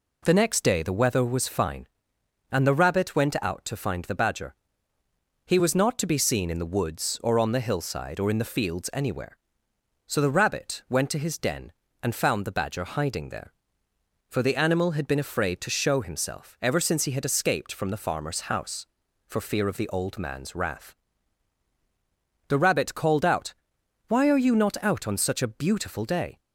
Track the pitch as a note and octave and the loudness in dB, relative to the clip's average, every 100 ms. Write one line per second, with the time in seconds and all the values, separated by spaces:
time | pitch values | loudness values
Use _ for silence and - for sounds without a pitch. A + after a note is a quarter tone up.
0 | _ _ - F3+ A3 - - F2 D#2+ F#2+ | _ _ 4 4 4 2 2 2 0 2
1 | B2+ C3 A#2+ B2+ - - F#2 C2+ C2 _ | 2 2 0 -2 -2 -2 -2 -4 -14 _
2 | _ _ _ _ _ C3 C3+ C#3 F3+ F#3 | _ _ _ _ _ 2 4 6 4 4
3 | F3+ D#3 C#3+ - F#2 - - G#2 G#2 F2 | 0 2 2 0 -4 -4 -8 -6 -2 -4
4 | - F#2+ A2 - C2+ _ _ _ _ _ | -4 0 0 -2 -12 _ _ _ _ _
5 | _ _ _ _ - F3+ E3+ F#3 G#3+ - | _ _ _ _ 0 2 4 4 2 0
6 | F3 D3 - A2+ F2 E2+ E2+ G2 E2 D#2+ | 0 2 2 2 0 -2 0 0 -2 -4
7 | - - A#2 A#2 A2+ B2+ A2+ F#2 - C#2 | -6 -2 0 2 2 0 0 -4 -4 -8
8 | B1+ E2 G2+ A2 A#2 - F#2+ F2 - C#3 | -6 -2 0 0 0 0 0 -2 -4 -4
9 | C#3 C#2 A#1+ _ _ _ _ _ _ _ | -4 -4 -10 _ _ _ _ _ _ _
10 | _ - C#3+ D3+ G#3 - - - _ B2+ | _ 2 2 4 2 0 -10 -12 _ 0
11 | C#3 D#3 D#3+ - G#2 C#2 C2 _ _ _ | 2 -2 -4 -2 -4 -4 -12 _ _ _
12 | A#2+ - D3+ A2 G2+ F#2+ D2 - F2+ - | -4 0 2 2 0 -2 -4 -6 -6 -2
13 | C#3+ G#2+ C#2 G#1+ - _ _ _ _ _ | -2 -2 -8 -12 -14 _ _ _ _ _
14 | _ _ _ B2+ B2+ C3+ D#3+ E3+ F3 D#3 | _ _ _ 0 0 2 2 2 2 0
15 | C#3+ C#3+ C#3+ - G2 F#2 - - D3+ C#3 | 0 0 0 0 0 -2 -4 -2 0 0
16 | F2 D2 - G1+ - _ B2 D#3+ - D#3+ | -2 -6 -6 -8 -16 _ 0 0 0 0
17 | - C3 C3+ - - F#2 - - G2 F#2 | 0 -2 -2 -2 0 -2 -6 -6 -4 -4
18 | - D#2+ D2+ - - A2 - - - _ | -4 -4 -4 -8 -4 -4 -4 -12 -12 _
19 | _ _ _ A2 - G#2+ G2+ F#2 A2 F#2 | _ _ _ -6 -2 -2 0 -2 -4 -4
20 | F#2+ - D#2+ C2+ C2+ E2+ E2+ C2+ - _ | -4 -6 -8 -8 -10 -6 -6 -6 -16 _
21 | _ _ _ _ _ _ _ _ _ _ | _ _ _ _ _ _ _ _ _ _
22 | _ _ _ _ _ C#3+ F#3 D#3 A#2+ - | _ _ _ _ _ 2 4 2 -2 -2
23 | D#3+ D3+ F3 A#2 - - _ _ _ _ | 2 4 4 0 -2 -16 _ _ _ _
24 | _ A#3 C#4+ C#4+ B3+ A3 G#3 - G#3 C3+ | _ 2 4 4 4 4 2 0 0 0
25 | - G2 - - A#2+ - D#3 G#3+ - - | -2 -2 0 0 -4 -2 0 0 -2 -6
26 | A2+ F3 E2+ - _ | -2 -2 -2 -10 _